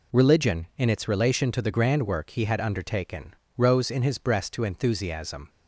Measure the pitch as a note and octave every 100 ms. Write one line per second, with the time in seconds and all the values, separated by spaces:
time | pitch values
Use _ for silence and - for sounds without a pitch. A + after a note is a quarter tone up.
0 | _ A#2+ C3 D#3+ C3 E2 E2 - A#2+ G#2+
1 | - G2 A#2+ B2+ C3 B2 G#2+ A2+ A#2 D3
2 | G#2 E2+ - - G#2+ A2 A2 F#2+ F2+ G#2
3 | F2+ E2+ - - _ - B2 B2+ B2 C3
4 | C3+ A#2+ - G#2 - - A2 F2+ B2 A2
5 | F#2 D#2+ D#2 C#2+ D2 _